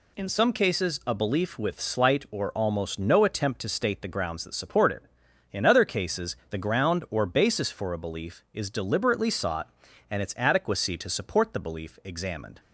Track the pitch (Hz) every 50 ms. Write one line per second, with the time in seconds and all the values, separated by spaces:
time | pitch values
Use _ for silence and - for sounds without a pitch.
0 | _ _ _ - 190 190 - - 226 247 233 - 202 185 170 - 190 180 151 -
1 | _ 120 117 101 113 104 127 165 180 170 - - 107 98 - - - - - 127
2 | 123 131 139 139 - - - 98 101 - - 110 110 107 104 104 98 95 - -
3 | 95 107 156 208 214 190 - - 147 139 127 - - 110 - - - 107 98 -
4 | - 92 - 98 92 85 85 82 - - - - 92 - - 214 208 127 - -
5 | _ _ _ _ _ _ _ _ _ _ - 101 107 - 254 262 214 - - 113
6 | 92 82 - - 87 87 - _ _ _ - 95 92 104 110 123 139 160 175 175
7 | - _ - 110 104 92 - 139 190 240 214 - 135 - - - 101 90 87 82
8 | 87 82 80 82 82 85 - - _ _ _ 110 104 98 - 113 95 95 131 185
9 | 226 254 - - 220 233 - - - 87 80 78 80 _ _ _ _ - - -
10 | _ _ 107 101 98 - - - 120 139 165 190 _ - 101 - - - 87 82
11 | - - - - - - - 208 226 220 - 104 80 82 82 80 80 78 _ -
12 | _ 98 85 82 92 92 85 73 55 52 52 - _ _